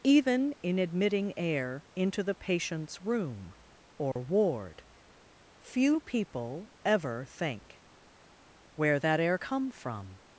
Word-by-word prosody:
Even 275 Hz, 0 st, +6 dB
in 180 Hz, +1 st, +1 dB
admitting 195 Hz, +2 st, +1 dB
air 145 Hz, -5 st, -2 dB
into 190 Hz, +2 st, 0 dB
the 200 Hz, +1 st, 0 dB
patient's 170 Hz, -4 st, -3 dB
room 165 Hz, -, -3 dB, 0.4 s
or 135 Hz, -4 st, -2 dB
ward, 135 Hz, -, +1 dB, 0.7 s
few 285 Hz, +5 st, +2 dB
people 175 Hz, -, -5 dB
ever 140 Hz, -, +2 dB
think, 135 Hz, -, -6 dB, 0.9 s
where 150 Hz, -2 st, +4 dB
that 155 Hz, +1 st, +3 dB
air 170 Hz, +2 st, +3 dB
come 265 Hz, +7 st, -2 dB
from. 105 Hz, -, -10 dB
175 Hz, 110 wpm, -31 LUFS, 135-205 Hz, 0.9 s, Even